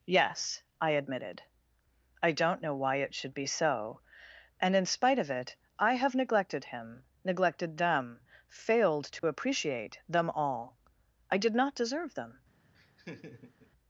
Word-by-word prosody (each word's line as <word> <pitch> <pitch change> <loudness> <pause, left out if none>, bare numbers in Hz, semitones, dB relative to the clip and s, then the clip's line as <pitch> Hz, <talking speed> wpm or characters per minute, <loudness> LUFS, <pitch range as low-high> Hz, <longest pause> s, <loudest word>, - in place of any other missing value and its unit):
"Yes," - - +2 0.2
I 160 -1 +3
admitted. 140 -4 -3 0.8
"I 170 - +6
don't 165 +4 +2
know 150 -3 -3
why 135 -1 0
it 140 0 -2
should 135 0 -7
be 140 -1 -4
so. 140 -7 0 0.6
And 185 +1 +3
in 190 -2 +4
spite 255 +6 +4
of 155 - -2
it, 125 -2 -5 0.2
I 215 +4 +5
have 260 +1 +1
neglected 210 - +1
him, 115 +1 -12 0.2
neglected 175 -3 0
them, 135 -9 +1 0.3
failed 200 - +2
to 165 - -3
appreciate 150 - -2
them 170 0 +2
all. 130 -6 -3 0.5
I 185 - +3
did 225 +3 +2
not 265 +4 +2
deserve 280 +6 -3
them. 115 +2 -10
160 Hz, 140 wpm, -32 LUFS, 135-205 Hz, 0.8 s, I